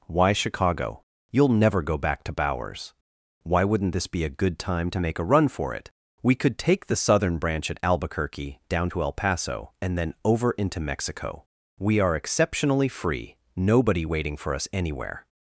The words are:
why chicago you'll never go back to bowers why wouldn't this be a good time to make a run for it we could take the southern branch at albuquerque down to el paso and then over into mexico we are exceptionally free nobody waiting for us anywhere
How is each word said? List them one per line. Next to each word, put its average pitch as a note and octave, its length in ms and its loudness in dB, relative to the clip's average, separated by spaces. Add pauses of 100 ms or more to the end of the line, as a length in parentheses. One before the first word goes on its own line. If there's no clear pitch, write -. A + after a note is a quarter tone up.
why F2+ 260 4
chicago E2+ 680 -2 (300)
you'll C#3 180 4
never G#2+ 320 6
go D2+ 160 -2
back C#2+ 280 -2
to - 80 -6
bowers B1+ 600 -4 (500)
why F2 200 2
wouldn't G2 300 0
this F2+ 140 -2
be E2+ 160 -2
a D2+ 60 -2
good E2+ 300 -2
time F2 320 -2
to - 80 -4
make E2 200 -2
a F2 40 -4
run C#3 240 4
for C2+ 260 -4
it - 160 -12 (320)
we B2 140 4
could B2+ 220 0
take - 300 0
the A2+ 80 0
southern F#2+ 420 2
branch D#2+ 340 -4
at - 100 -8
albuquerque D2+ 880 -2
down F2 220 0
to E2+ 160 -2
el C#2+ 100 -2
paso D2+ 580 -4 (100)
and F#2 160 -2
then E2 160 -2 (120)
over A#2 260 2
into F#2+ 280 -2
mexico - 640 -6 (340)
we G#2 220 2
are F2+ 160 2
exceptionally C#3 760 0
free C2 480 -6 (180)
nobody G2+ 500 4
waiting D#2 340 -2
for C#2+ 160 -4
us C#2 180 -4
anywhere C2+ 540 -4 (180)